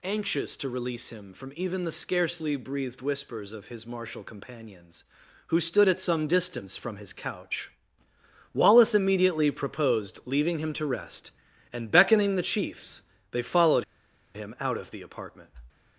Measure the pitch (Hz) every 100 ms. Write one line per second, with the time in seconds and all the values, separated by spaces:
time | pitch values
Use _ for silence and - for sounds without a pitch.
0 | 185 214 - 143 113 - 143 123 123 120
1 | - 113 98 92 135 143 185 185 175 -
2 | - 180 165 - 156 143 117 139 131 -
3 | 135 139 - 117 98 104 - 117 113 120
4 | 113 120 101 104 - 120 113 90 85 -
5 | - _ - - _ 165 170 202 196 175
6 | - 165 151 175 - 123 98 - 123 104
7 | 104 - 139 98 95 - - _ _ _
8 | _ _ _ _ - 123 175 233 226 208
9 | 196 190 185 156 151 139 135 - 143 117
10 | 104 - - 139 151 165 156 147 151 113
11 | 87 - - _ _ _ _ 123 113 160
12 | 190 214 202 190 160 214 135 - - -
13 | _ _ _ 123 120 175 165 131 - _
14 | _ _ _ 113 104 117 135 113 92 104
15 | 90 - 92 87 85 - - _ _